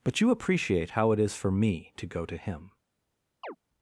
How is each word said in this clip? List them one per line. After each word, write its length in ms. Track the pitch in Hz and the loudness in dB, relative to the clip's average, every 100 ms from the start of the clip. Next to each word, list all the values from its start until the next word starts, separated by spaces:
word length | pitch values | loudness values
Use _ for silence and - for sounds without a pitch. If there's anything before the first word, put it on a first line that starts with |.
But 160 | - - | -2 2
you 120 | 226 | 4
appreciate 600 | 247 - 180 - 90 82 | 4 2 0 2 0 0
how 200 | - 110 | 0 2
it 80 | 107 | 4
is 160 | 104 | 0
for 160 | - 98 | 0 0
me 420 | 95 110 82 - - | 2 2 0 -8 -14
to 100 | 85 | -8
go 180 | 87 | -8
to 120 | 85 82 | -8 -8
him. 340 | - 80 90 _ _ _ _ _ _ _ - - _ _ | -8 -8 -12 _ _ _ _ _ _ _ -16 -16 _ _